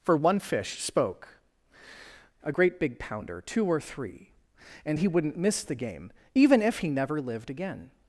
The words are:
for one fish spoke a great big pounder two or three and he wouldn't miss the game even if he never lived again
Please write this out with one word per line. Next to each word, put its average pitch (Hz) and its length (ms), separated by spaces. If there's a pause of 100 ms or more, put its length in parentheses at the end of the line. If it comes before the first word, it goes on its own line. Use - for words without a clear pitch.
for 170 140
one 175 220
fish - 400
spoke - 480 (1160)
a 151 80
great 180 300
big 131 200
pounder 101 440
two 226 220
or 170 140
three - 520 (540)
and 151 140
he 190 100
wouldn't 156 280
miss 190 260
the 147 120
game 101 360 (240)
even 262 280
if 226 160
he 165 120
never 139 300
lived 117 300
again 135 400 (180)